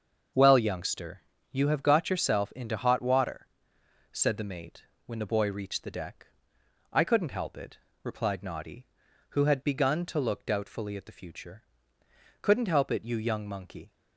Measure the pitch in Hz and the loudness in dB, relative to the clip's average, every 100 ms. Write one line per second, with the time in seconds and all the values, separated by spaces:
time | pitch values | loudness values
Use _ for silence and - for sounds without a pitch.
0 | _ _ _ 131 135 131 107 90 - - | _ _ _ 6 8 8 4 -2 -6 -8
1 | 85 87 _ _ _ 131 143 151 147 151 | -10 -12 _ _ _ -2 0 2 4 4
2 | - 180 - 107 101 - 117 107 123 123 | 4 -2 0 0 0 -6 -6 0 2 2
3 | 123 131 - - - _ _ _ _ _ | 2 2 2 -6 -18 _ _ _ _ _
4 | _ - 120 104 104 90 85 - _ _ | _ 0 0 2 -4 -6 -10 -16 _ _
5 | - 113 104 110 104 101 98 - 101 87 | -10 -6 0 2 2 -2 -6 -8 -6 -6
6 | 80 - - _ _ _ _ _ _ - | -8 -10 -20 _ _ _ _ _ _ 0
7 | 170 226 175 98 80 - 71 - _ _ | 2 0 0 -4 -6 -8 -14 -14 _ _
8 | 123 - 110 98 95 80 80 92 - _ | -10 -2 -2 -2 -6 -8 -8 -14 -18 _
9 | _ _ _ 143 143 139 - 135 135 160 | _ _ _ 0 2 2 0 0 0 0
10 | 175 160 123 104 - 101 101 - 104 101 | -2 -2 -2 -2 -2 -2 -2 -8 -6 -6
11 | - - 87 - 87 98 _ _ _ _ | -10 -14 -14 -12 -14 -16 _ _ _ _
12 | _ _ - _ - 208 214 156 - 117 | _ _ -20 _ 2 2 4 2 2 -2
13 | 113 117 110 107 104 98 92 87 104 _ | -2 -2 0 -2 -4 -10 -10 -16 -16 _
14 | _ | _